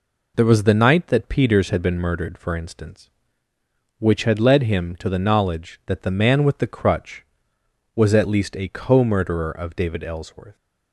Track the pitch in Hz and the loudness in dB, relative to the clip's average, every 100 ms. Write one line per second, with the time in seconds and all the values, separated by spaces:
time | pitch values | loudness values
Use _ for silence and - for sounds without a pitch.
0 | _ _ _ - 113 110 104 107 117 170 | _ _ _ 0 4 4 4 4 4 2
1 | - 117 - - 127 101 90 92 90 87 | 0 -2 -2 -2 2 2 2 -2 -2 -2
2 | 87 85 87 87 - 85 82 - 80 92 | -4 -4 -8 -8 -8 -8 -8 -16 -18 -20
3 | _ _ _ _ _ _ _ _ _ _ | _ _ _ _ _ _ _ _ _ _
4 | 110 104 117 107 117 143 117 95 87 85 | 0 2 0 2 4 2 2 -2 -4 -6
5 | 98 92 98 107 95 82 82 - - 95 | -4 -2 0 0 0 -4 -10 -20 -8 -6
6 | 98 92 113 139 147 - 120 - 104 82 | -4 0 2 2 0 -2 -6 -2 -2 -2
7 | - - _ _ _ _ _ _ _ - | -6 -20 _ _ _ _ _ _ _ 0
8 | 107 107 98 104 98 98 95 - - 131 | 2 2 2 -2 -4 -8 -10 -10 2 2
9 | 120 98 90 85 80 - 85 - 85 80 | 2 -2 -2 -4 -6 -8 -10 -4 -6 -6
10 | 80 82 80 - - _ _ _ _ | -10 -10 -12 -20 -20 _ _ _ _